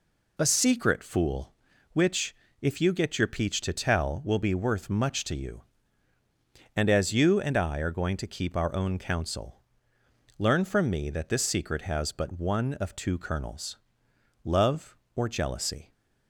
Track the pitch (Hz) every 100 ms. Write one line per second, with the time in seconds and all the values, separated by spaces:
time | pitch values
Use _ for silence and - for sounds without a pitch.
0 | _ _ _ - 156 - 254 240 110 -
1 | - 92 78 67 - _ _ _ _ 151
2 | 185 185 - _ _ _ 143 - 170 180
3 | 156 - 110 - 104 - - 82 - 104
4 | 69 78 82 107 104 92 117 101 - 98
5 | 135 - - 73 65 57 _ _ _ _
6 | _ _ _ _ _ - - - 107 101
7 | 95 110 160 202 147 123 82 73 80 90
8 | 90 95 - - 90 87 82 95 95 92
9 | - 85 80 - 57 - _ _ _ _
10 | _ _ _ - 107 151 185 208 151 82
11 | 73 78 - 113 - 101 - 78 - 76
12 | 76 - 76 87 87 104 127 143 95 -
13 | - 87 - 80 60 57 - - _ _
14 | _ _ _ _ - 90 113 156 - _
15 | _ - 117 104 71 62 - 69 - _
16 | _ _